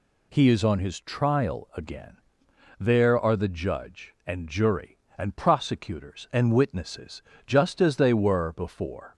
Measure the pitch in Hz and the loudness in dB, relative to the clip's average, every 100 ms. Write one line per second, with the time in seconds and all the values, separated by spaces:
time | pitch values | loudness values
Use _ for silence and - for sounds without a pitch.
0 | _ _ _ - 135 113 107 98 95 - | _ _ _ 4 4 6 2 0 -2 -6
1 | - - 143 147 104 62 - - 76 71 | -14 -4 -2 0 -2 -4 -10 -12 -12 -14
2 | - - _ _ _ _ _ _ 101 120 | -16 -20 _ _ _ _ _ _ 2 4
3 | 120 120 110 110 104 85 92 71 60 - | 4 4 2 0 -2 -2 -4 -4 -8 -20
4 | - _ - 90 80 87 110 90 - _ | -20 _ -10 -8 -6 0 0 0 -6 _
5 | _ - 101 - 180 151 - 120 - 73 | _ -8 -8 0 2 2 0 -10 -8 -12
6 | - - - 123 120 113 139 90 85 - | -12 -20 -4 0 2 2 2 -2 -10 -14
7 | - - _ - - 135 170 - 175 135 | -16 -20 _ -20 0 0 0 2 0 4
8 | 131 117 101 92 82 80 85 - 76 62 | 2 4 2 2 -2 -6 -10 -8 -10 -10
9 | - | -18